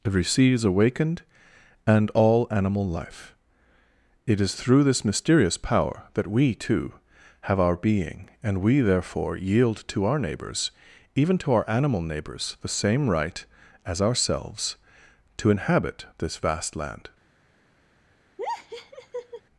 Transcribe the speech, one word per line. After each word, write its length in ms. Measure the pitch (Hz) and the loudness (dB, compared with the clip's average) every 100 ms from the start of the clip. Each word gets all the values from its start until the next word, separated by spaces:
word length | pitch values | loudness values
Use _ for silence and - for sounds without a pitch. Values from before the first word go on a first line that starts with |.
Every 200 | 101 95 | 0 0
sea 280 | 85 - 131 | 0 4 4
is 120 | 123 | 4
awakened, 580 | 110 92 117 - 156 170 _ _ - - _ _ | 2 4 2 2 -2 -4 _ _ -20 -20 _ _
and 240 | - 107 107 | 2 4 4
all 360 | 113 110 117 120 | 4 4 4 2
animal 360 | 107 95 101 98 | 0 0 0 -2
life. 480 | 82 - - - _ _ _ _ _ _ _ _ _ | -4 -8 -16 -20 _ _ _ _ _ _ _ _ _
It 140 | - 101 | -2 0
is 140 | 98 | 0
through 280 | - - 135 | -2 4 4
this 220 | 143 123 | 4 2
mysterious 520 | 107 98 - 160 90 - | -2 -2 2 4 4 -2
power 460 | - 107 76 - - | 0 0 0 -6 -8
that 140 | - 92 | -6 -2
we 280 | 107 143 | 0 0
too 380 | 101 - 101 64 - _ _ - _ | 0 -2 -2 -2 -12 _ _ -20 _
have 180 | - 98 | -4 2
our 160 | 87 87 | 2 2
being, 540 | 110 107 78 - 92 _ | 0 0 -2 -10 -18 _
and 180 | 110 95 | -4 0
we 180 | 101 143 | 2 4
therefore 560 | 107 92 - 82 82 87 | 4 2 0 -6 -6 -4
yield 480 | 95 107 123 104 - | 0 4 4 0 -6
to 160 | - | -2
our 160 | 98 151 | -2 0
neighbors, 520 | 95 71 50 62 - _ - - _ - | -4 -6 -8 -6 -8 _ -20 -20 _ 0
even 220 | 156 185 | 2 2
to 120 | - | 2
our 180 | 110 - | 0 2
animal 320 | 110 147 104 | 0 0 0
neighbors, 560 | 82 76 76 62 - - | -2 -6 -8 -10 -10 -8
the 60 | - | -8
same 420 | - 101 127 139 | -2 0 2 2
right 360 | 82 78 - - _ - _ - | 0 -2 -8 -18 _ -20 _ -10
as 160 | 87 | -2
ourselves 760 | 101 123 - 71 57 - - - _ - - _ _ - | 0 0 -2 -4 -6 -8 -8 -10 _ -20 -20 _ _ 0
to 120 | 107 | 2
inhabit 560 | 101 - 170 80 - - - | 2 2 0 0 -8 -20 -10
this 200 | 80 - | -8 -4
vast 380 | 85 80 - 80 | -4 -4 -6 -8
land. 340 | 73 52 - _ _ _ _ _ _ _ _ _ _ _ _ - 523 932 - 466 - 571 - 494 - 466 _ | -10 -12 -18 _ _ _ _ _ _ _ _ _ _ _ _ -12 -10 -10 -12 -20 -18 -20 -14 -14 -14 -20 _